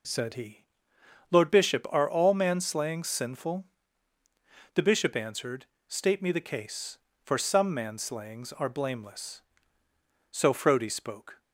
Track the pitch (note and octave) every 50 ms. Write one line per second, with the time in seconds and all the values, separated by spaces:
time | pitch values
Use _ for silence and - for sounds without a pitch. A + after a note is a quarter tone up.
0 | _ - - - A#2 A2+ - B2 A#2 G#2 G#2+ _ _ _ _ _ _ _ _ _
1 | _ - - - _ _ F3 F3 E3+ D#3+ - G3+ F3+ - - B2 - - - D3+
2 | C#3+ - - E3 E3+ F#3+ G3+ G3 F#3+ F3+ F3+ F3+ F3+ - - D#3 D3+ D#3 E3 E3
3 | E3 - - - B2+ A#2+ C3 - - E3 F3 F#3+ F#3 _ _ _ _ _ _ _
4 | _ _ _ _ _ _ _ _ _ _ - - - _ _ - D3+ F#3+ A3 -
5 | - D3+ - B2 A2 A2+ G#2+ - - B2 B2 C3 - _ _ _ _ _ - -
6 | - G3 G3+ G3 F#3 F3+ F3 E3+ - - D3+ A#2 G#2+ - - - - - - _
7 | _ _ _ _ _ - C#3 C3 - - - G3 G3 G3 E3 B2+ A2+ A2 G#2+ A2
8 | - - B2 A2+ G#2 G#2+ A2 A#2 B2 - - - D3+ B2+ B2 D3 C#3 C3 B2+ A#2
9 | G#2 G2+ - - - - - - _ _ _ _ _ _ _ _ _ _ _ _
10 | _ _ _ _ _ _ - - - C#3+ B2+ - - D3+ C#3 B2 A#2 G#2+ - -
11 | _ - G#2 G2 _ - - _ _ _